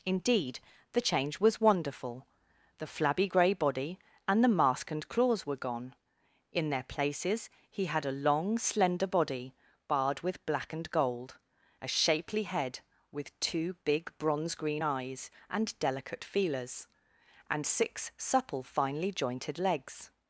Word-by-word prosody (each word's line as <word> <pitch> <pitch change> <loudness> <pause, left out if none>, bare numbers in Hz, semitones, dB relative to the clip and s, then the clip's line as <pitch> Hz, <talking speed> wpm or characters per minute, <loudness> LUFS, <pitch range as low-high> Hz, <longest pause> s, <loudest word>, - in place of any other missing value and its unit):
Indeed, 185 - +1 0.3
the 240 - +3
change 145 - +1
was 220 +2 +5
wonderful. 140 - +2 0.5
The 155 - -6
flabby 155 +7 +2
grey 180 0 +5
body 150 +1 -1 0.3
and 200 +5 +5
the 245 -4 +6
mask 155 -2 +3
and 155 0 -4
claws 235 -3 +2
were 140 -1 -3
gone. 125 0 -6 0.6
In 160 -3 0
their 135 -3 -1
places 145 - -2 0.2
he 195 -3 -2
had 155 -3 -1
a 135 - 0
long, 150 +10 +2
slender 190 -5 +2
body 140 -8 0 0.3
barred 140 -1 +1
with 180 +1 -4
black 155 0 -2
and 160 0 -6
gold, 130 -6 -1 0.4
a - - -8
shapely 170 +7 +3
head 170 -9 -3 0.3
with 145 0 -9
two 170 +2 0
big 150 +2 0
bronze 155 +2 0
green 155 -2 -2
eyes 130 -3 -3 0.2
and 220 +1 -2
delicate 135 0 -3
feelers, 140 -11 -2 0.6
and 150 -1 -1
six 460 - 0
supple 255 - 0
finely 145 +9 -1
jointed 130 -2 -3
legs. 175 -7 -2
155 Hz, 140 wpm, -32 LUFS, 135-185 Hz, 0.6 s, the